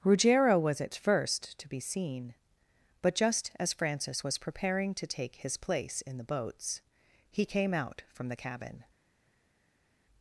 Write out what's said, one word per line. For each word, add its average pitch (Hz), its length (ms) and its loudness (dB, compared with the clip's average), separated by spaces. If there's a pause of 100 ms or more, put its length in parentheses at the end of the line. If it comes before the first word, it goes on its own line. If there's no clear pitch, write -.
Ruggiero 226 540 8
was 156 240 2
at - 140 -6
first - 640 0
to 147 100 -16
be 135 120 -6
seen, 127 540 -6 (680)
but 180 140 4
just 226 440 2
as 180 140 -2
Francis - 520 -2
was 139 140 -2
preparing 190 580 -2
to - 120 -6
take - 300 -6
his - 200 -6
place - 460 -4
in 131 160 -8
the 117 60 -10
boats, - 580 -6 (480)
he 208 160 0
came 196 260 0
out 151 300 -4 (100)
from 127 160 -8
the 120 80 -4
cabin. - 480 -12 (1400)